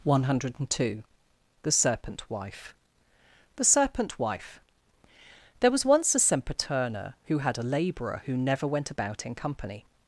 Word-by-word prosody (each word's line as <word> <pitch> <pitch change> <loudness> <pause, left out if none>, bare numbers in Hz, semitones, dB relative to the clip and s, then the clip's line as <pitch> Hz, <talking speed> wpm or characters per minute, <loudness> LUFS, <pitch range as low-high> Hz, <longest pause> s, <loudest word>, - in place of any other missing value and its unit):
One 140 -3 +3
hundred 130 -2 -2 0.2
two 110 -4 -1 0.6
THE - - -3
SERPENT - - +2
WIFE - - -11 0.8
THE 265 - -3
SERPENT 260 -3 +4
WIFE - - -6 1.0
THERE 245 0 +6
was 270 -1 +1
once 295 +2 +5
a - - +3
sempiterna 125 - +1
who 155 - 0
had 125 -4 -2
a 120 +3 -4
labourer 145 -5 -3
who 130 -2 -5
never 135 +3 -1
went 145 -1 -3
about 105 +2 -6
in 120 - -9
company. 115 -8 -9
135 Hz, 145 wpm, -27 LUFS, 125-180 Hz, 1.0 s, THERE